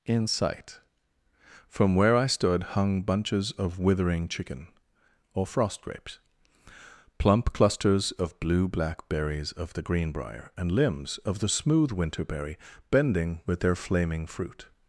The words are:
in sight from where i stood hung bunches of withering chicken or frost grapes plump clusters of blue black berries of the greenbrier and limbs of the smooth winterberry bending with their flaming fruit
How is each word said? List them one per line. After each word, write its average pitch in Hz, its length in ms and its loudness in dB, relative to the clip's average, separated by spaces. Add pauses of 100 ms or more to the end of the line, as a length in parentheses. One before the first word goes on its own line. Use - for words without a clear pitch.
in 113 180 2
sight - 560 -4 (880)
from 98 260 2
where 104 220 6
i 127 100 2
stood 90 380 0
hung 98 380 0
bunches 101 500 0
of 92 280 -4
withering 90 500 2
chicken - 380 -8 (680)
or 95 120 0
frost - 360 -2
grapes - 380 -14 (960)
plump 104 340 4
clusters 98 600 4
of - 280 -4
blue 90 300 2
black 80 400 -4
berries 76 420 -4
of - 220 -10
the 85 80 -6
greenbrier 73 760 -4
and 87 160 -2
limbs 92 540 0
of 101 140 -2
the 107 100 0
smooth 151 420 2
winterberry 78 640 -4 (340)
bending 87 560 2
with 87 140 -2
their 87 160 2
flaming 82 500 -2
fruit - 440 -12 (180)